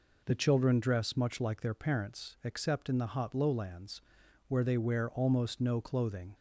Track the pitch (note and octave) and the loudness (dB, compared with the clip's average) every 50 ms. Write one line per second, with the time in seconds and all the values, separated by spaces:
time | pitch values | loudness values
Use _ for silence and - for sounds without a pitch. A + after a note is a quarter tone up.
0 | _ _ _ _ _ - B2+ - - D3+ C#3 C3 B2+ C3 B2 A#2+ A2 C3 B2 A#2 | _ _ _ _ _ -4 -2 0 4 4 4 6 6 6 4 4 4 2 0 0
1 | A2 - - C3 B2 A#2 - - B2 A2 A2 - - A#2 G#2+ _ - D#3 C#3+ A#2 | 0 -2 -2 -2 -2 -2 -2 -4 -4 -4 -2 -2 -4 -6 -6 _ -2 -2 -2 -2
2 | G2+ G#2 A#2 - - - - _ - A#2+ - - - E3 D3 C3+ _ - C3 B2 | -2 -6 -10 -14 -16 -16 -18 _ -10 -8 -8 -4 -2 -2 -2 -2 _ -2 -2 -2
3 | A#2+ A2 G#2 C3 A#2+ G#2+ - C3 C#3+ D3+ C3+ A#2 G2+ F#2 F2 F2 F#2+ G2+ - - | -2 -2 -4 -4 -6 -4 -2 0 0 2 0 0 -2 -6 -8 -12 -14 -14 -16 -16
4 | _ _ _ _ _ _ _ _ _ _ C3+ B2+ B2 B2+ B2 A#2+ A2+ A#2+ A#2 A#2 | _ _ _ _ _ _ _ _ _ _ 0 2 2 4 2 2 2 2 0 0
5 | A#2 A#2 - C3 C3 C3 C3 B2 A#2+ A2+ - - B2 B2 A#2+ A#2 - - - B2+ | 0 -2 -2 0 2 4 4 4 2 -2 -2 -2 0 0 0 -2 -2 -2 -2 -2
6 | A#2+ A2 G2+ F#2 F2+ F#2+ G#2 _ | -2 -2 -4 -8 -12 -14 -16 _